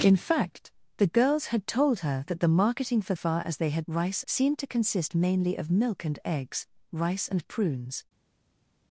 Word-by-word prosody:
In 195 -1 +8
fact, 320 - -1 0.3
the 205 - +5
girls 265 - +3
had 230 -4 -2
told 265 -3 +2
her 135 -4 -2
that 175 +1 -5
the 170 - +3
marketing 225 +7 +2
for 190 - -2
far 170 -2 -1
as 165 -4 -4
they 160 -2 0
had 160 +2 -3
rice, 170 +4 -1
seemed 280 +3 +2
to 275 - -7
consist 205 -8 +1
mainly 180 +1 +1
of 175 - -4
milk 215 -3 +1
and 150 -2 -3
eggs, 140 -6 -3 0.2
rice 170 +4 -1
and 185 -5 -3
prunes! 130 - -3
180 Hz, 180 wpm, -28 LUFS, 165-230 Hz, 0.3 s, In